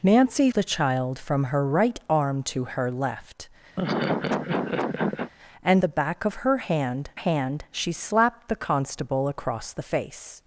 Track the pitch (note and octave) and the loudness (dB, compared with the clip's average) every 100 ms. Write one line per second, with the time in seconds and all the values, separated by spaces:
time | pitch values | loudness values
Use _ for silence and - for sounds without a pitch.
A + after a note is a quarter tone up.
0 | F#3+ A3+ B3+ - C4+ A3+ - - C#3+ C3 | 6 6 6 4 2 2 -2 0 2 2
1 | B2+ C3 - C#3+ C3 C#3+ C#3 D#3 A#3+ A#3 | -2 -6 0 0 2 0 2 4 2 0
2 | - D#3 C#3 C#3 C3 C3 B2 - B2 B2+ | 0 2 2 -2 -2 -4 -4 -2 -2 -2
3 | C3+ A2+ - - - - - - F3 - | -4 -4 -14 -20 -20 -20 -10 -6 -2 -2
4 | - - - - - - - - - - | 0 -2 -2 -2 -2 -2 -2 -2 -4 -2
5 | G#3 - - - - - F3+ F#3 F3+ D3+ | -2 -2 -8 -10 -20 -6 2 4 4 0
6 | C#3+ F3 G#3+ - C4 C4+ - D#3+ C3 B2+ | -2 -2 -4 -2 0 0 0 0 0 -4
7 | D3 - F3+ D#3 C3 D3 - - - E3+ | -8 -4 0 0 0 -6 -8 -6 -6 -6
8 | - G#3+ A#3 - - - - D3 C3+ - | 0 4 4 0 -6 -6 0 0 0 -6
9 | C3+ C3+ C#3 - - A2+ - - - D3+ | -2 0 0 -2 -4 -6 -8 -12 -4 -4
10 | - - - - | -4 -12 -18 -20